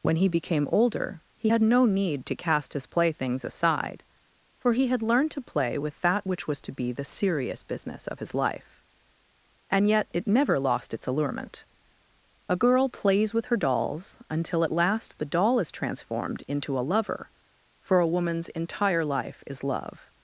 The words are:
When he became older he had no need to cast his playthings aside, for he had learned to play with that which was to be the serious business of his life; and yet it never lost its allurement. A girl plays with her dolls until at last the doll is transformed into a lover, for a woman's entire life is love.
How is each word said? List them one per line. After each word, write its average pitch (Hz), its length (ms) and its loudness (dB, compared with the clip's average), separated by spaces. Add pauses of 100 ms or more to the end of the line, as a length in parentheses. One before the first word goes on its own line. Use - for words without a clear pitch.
When 160 140 2
he 180 120 4
became 165 440 0
older 208 500 0 (160)
he 220 140 0
had 226 140 4
no 240 220 6
need 190 420 2
to 131 80 -2
cast 151 380 0
his 139 140 -4
playthings 139 580 0
aside, - 580 -2 (540)
for 240 160 0
he 247 160 2
had 240 120 0
learned 240 300 2
to 277 100 -6
play 127 380 -2
with 147 220 -4
that 185 260 2
which 185 220 -4
was 147 120 -4
to 143 120 -10
be 123 180 -2
the 139 140 -6
serious 143 580 -2
business - 460 -8
of - 120 -8
his - 160 -8
life; - 480 -4 (880)
and 202 180 2
yet 214 240 2
it 180 140 -2
never 214 320 4
lost 127 340 0
its - 140 -6
allurement. - 580 -4 (840)
A 180 100 2
girl 254 340 4
plays 208 420 2
with 226 140 -2
her 240 100 0
dolls 143 640 -2 (100)
until 165 360 0
at 165 180 0
last 202 380 0
the 147 120 -4
doll 214 300 2
is 160 100 -4
transformed - 800 -6
into 143 280 -2
a 127 60 0
lover, 196 480 -2 (500)
for 180 200 2
a 165 100 2
woman's 170 380 -2
entire 165 560 0
life 139 420 -4
is 135 160 -8
love. 95 460 -6 (160)